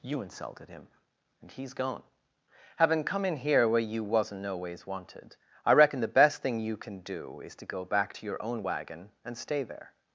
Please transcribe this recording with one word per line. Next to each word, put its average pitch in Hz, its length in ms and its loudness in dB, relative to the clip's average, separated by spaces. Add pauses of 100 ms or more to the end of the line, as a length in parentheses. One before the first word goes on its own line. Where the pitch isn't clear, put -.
You 131 180 -4
insulted 87 500 -12
him, 82 180 -14 (540)
and 92 100 -18
he's 131 220 -10
gone. 123 300 -4 (720)
Having 160 260 6
come 190 220 0
in 180 100 0
here 131 320 4
where 117 140 4
you 110 220 -2
wasn't 104 380 0
no 98 160 -4
ways 87 300 -8
wanted, - 480 -10 (300)
I 123 80 6
reckon 143 260 8
the 113 80 2
best 139 340 6
thing 120 180 0
you 110 180 -2
can 101 240 -10
do 76 400 -8
is 78 160 -12
to - 80 -14
go 92 180 -6
back 101 300 0
to - 120 -14
your 101 160 -6
own 113 220 -4
wagon 82 480 -6 (140)
and 117 140 -8
stay 147 260 -4
there. - 300 -14 (200)